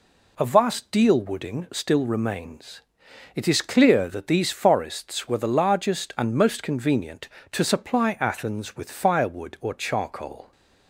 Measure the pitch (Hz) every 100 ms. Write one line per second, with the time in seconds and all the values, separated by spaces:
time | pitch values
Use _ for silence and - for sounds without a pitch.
0 | _ _ _ - 127 185 240 - _ 208
1 | 233 160 98 95 87 120 175 - - 147
2 | 123 110 110 98 82 82 - - _ _
3 | _ - - - - 151 - - 269 127
4 | 90 98 - 175 185 - 190 135 78 -
5 | - - - 120 113 135 185 196 202 180
6 | - - 117 123 220 - - 139 131 131
7 | 82 82 - - - - 165 185 - 247
8 | 226 - 123 - 113 104 107 - 110 -
9 | 190 170 107 87 82 - 110 90 - 113
10 | 85 - 73 73 - _ _ _